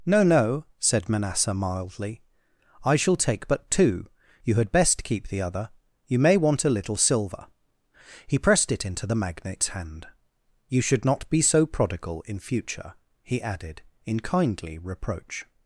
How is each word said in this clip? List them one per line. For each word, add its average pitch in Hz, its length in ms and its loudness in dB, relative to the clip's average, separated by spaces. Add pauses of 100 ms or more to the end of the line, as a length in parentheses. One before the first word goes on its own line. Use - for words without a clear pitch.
No, 208 180 6
no," 147 420 4 (140)
said - 300 0
Manasseh 104 440 0
mildly," 95 680 -6 (640)
I 139 120 4
shall 180 200 2
take - 320 -2
but - 220 -2
two. 113 380 2 (360)
You 110 120 0
had 113 160 2
best - 320 2
keep - 260 -4
the 98 120 -4
other 92 300 -6 (360)
you 123 120 0
may 165 180 6
want 151 280 2
a 151 40 4
little 107 280 0
silver." - 500 -2 (800)
He 139 120 0
pressed - 320 2
it - 140 -2
into 92 220 -6
the 110 80 0
magnate's 95 540 -4
hand. 82 380 -10 (600)
"You 127 120 0
should 117 220 0
not 131 260 0
be 160 120 2
so 156 240 4
prodigal 85 600 -4
in 101 120 -8
future," - 540 -6 (300)
he 123 180 -4
added, 87 400 -8 (240)
in 110 140 -2
kindly 101 600 -2
reproach. - 680 -8 (200)